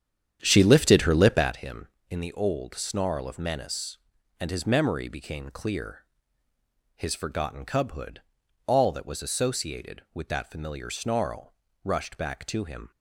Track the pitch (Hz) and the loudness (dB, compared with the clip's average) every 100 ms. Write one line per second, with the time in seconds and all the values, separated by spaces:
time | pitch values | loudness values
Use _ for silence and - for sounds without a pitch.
0 | _ _ _ _ - 104 98 151 - 92 | _ _ _ _ 4 8 10 8 10 6
1 | - 80 104 - 67 - 71 57 - _ | 8 8 8 6 0 -2 -12 -12 -16 _
2 | _ 90 85 - 101 76 64 - - 101 | _ -8 -8 -4 -2 -2 -8 -10 -6 -2
3 | 92 76 65 - 85 76 53 - - - | -2 -2 -6 -6 -6 -6 -8 -10 -10 -14
4 | _ _ _ _ 85 90 104 127 147 73 | _ _ _ _ -6 -4 0 2 2 -2
5 | 62 71 - 76 69 - - 87 55 - | -6 -12 -10 -10 -10 -8 -6 -4 -6 -14
6 | _ _ _ _ _ _ _ _ _ _ | _ _ _ _ _ _ _ _ _ _
7 | 82 - 82 82 73 67 67 135 131 73 | -6 -4 -6 -4 -6 -8 -4 -4 -4 -8
8 | 60 - _ _ _ _ - 131 117 71 | -12 -14 _ _ _ _ 0 2 2 -2
9 | - 73 73 - 127 123 80 65 50 50 | -10 -10 -6 -2 -2 -2 -6 -8 -12 -16
10 | _ - 78 71 - - 76 73 62 - | _ -12 -6 -6 -6 -10 -8 -8 -10 -6
11 | 120 117 76 58 - _ _ _ 98 82 | -2 0 -2 -6 -14 _ _ _ -2 -2
12 | - - 76 65 - 110 87 62 58 _ | -2 -8 -6 -6 -6 -6 -6 -10 -14 _